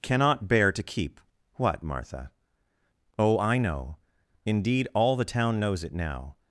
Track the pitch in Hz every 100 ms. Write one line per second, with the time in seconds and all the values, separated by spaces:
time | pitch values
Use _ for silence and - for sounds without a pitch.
0 | - 127 143 139 98 113 101 95 - -
1 | 80 - _ _ _ - 120 73 80 67
2 | - 65 65 _ _ _ _ _ _ _
3 | _ - 107 110 107 123 110 71 65 76
4 | _ _ _ _ 110 107 104 127 127 104
5 | 117 127 117 123 117 110 104 92 82 82
6 | 82 65 69 - _